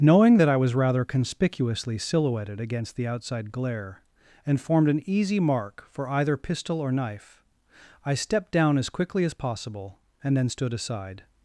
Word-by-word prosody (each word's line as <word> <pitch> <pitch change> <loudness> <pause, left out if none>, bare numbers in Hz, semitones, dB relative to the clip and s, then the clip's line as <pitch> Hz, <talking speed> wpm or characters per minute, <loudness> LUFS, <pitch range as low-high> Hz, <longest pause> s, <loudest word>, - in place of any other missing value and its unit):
Knowing 215 +10 +9
that 160 - +7
I 140 - +5
was 130 -2 +2
rather 130 -1 +2
conspicuously 125 - -1
silhouetted 110 - -1
against 115 -1 -6
the 125 - -4
outside 115 -2 -6
glare 115 -7 -6 0.4
and 140 -2 +1
formed 160 +1 +3
an 150 +1 +2
easy 200 +1 +1
mark 125 - -1
for 140 -2 -7
either 145 +2 +1
pistol 165 +2 -4
or 135 -3 -2
knife, 115 -6 -5 0.6
I 140 - +1
stepped 205 - -2
down 155 -4 +4
as 130 - -2
quickly 180 +1 -1
as 165 - -2
possible 105 -5 -8 0.2
and 140 -1 +1
then 130 -2 +1
stood 125 0 -4
aside. 95 -3 -7
130 Hz, 170 wpm, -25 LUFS, 115-155 Hz, 0.6 s, Knowing